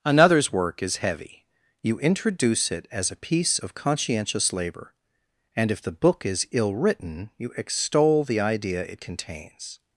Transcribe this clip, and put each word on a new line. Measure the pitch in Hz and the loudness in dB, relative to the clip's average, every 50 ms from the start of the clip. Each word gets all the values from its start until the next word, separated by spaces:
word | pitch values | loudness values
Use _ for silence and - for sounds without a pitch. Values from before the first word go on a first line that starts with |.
| _ | _
Another's | 151 143 151 165 180 175 151 131 - | 4 8 8 8 8 8 4 2 2
work | - 95 90 85 - - | 0 0 0 0 -2 -4
is | 95 92 - | -4 -4 -4
heavy; | - - 98 85 76 - - - _ _ _ _ _ _ _ _ _ - | -2 -2 -4 -4 -4 -10 -18 -18 _ _ _ _ _ _ _ _ _ -2
you | 110 113 - | -2 -2 2
introduce | - 160 190 - - 226 190 - - 117 110 - - - | 2 2 2 2 0 -4 0 2 2 2 2 2 0 -2
it | 92 82 - _ | -4 -6 -8 _
as | - 101 92 - | -6 -4 -4 -4
a | - | -4
piece | _ - - 160 170 170 - - | _ -4 0 0 2 2 0 0
of | - - 95 - | -2 -4 -8 -12
conscientious | - - 143 151 143 - - 120 107 107 - - 104 - - - | -4 -2 -2 -2 -2 -2 -2 -2 -2 -2 -2 -2 -2 -2 -2 -2
labor; | 90 87 87 82 82 - - _ _ _ _ _ _ _ _ _ _ _ _ _ | -2 -4 -6 -6 -10 -18 -20 _ _ _ _ _ _ _ _ _ _ _ _ _
and | 113 113 107 | -2 0 0
if | 107 - | 0 -2
the | - 95 | -4 -8
book | 85 _ - 170 - _ - | -4 _ 2 2 2 _ -4
is | 101 95 87 - _ | -4 -4 -4 -6 _
ill | - 123 110 101 98 | -2 0 0 0 -2
written, | 110 165 214 - - - 85 78 85 98 107 _ | 0 0 0 0 -2 -8 -10 -10 -10 -12 -12 _
you | _ 117 120 - | _ -12 -10 -8
extol | - 107 - - - - - - 151 151 156 156 151 147 | -10 -8 -6 -6 -6 -4 0 2 4 6 6 4 4 2
the | 131 117 107 | 0 0 0
idea | 101 107 110 107 107 98 90 87 | 2 0 0 -2 -2 -2 -2 -2
it | 90 90 90 - | -4 -6 -10 -14
contains. | - - 87 - - - 85 78 78 - _ _ - - - _ _ _ _ | -12 -10 -10 -10 -10 -10 -12 -14 -14 -18 _ _ -18 -18 -18 _ _ _ _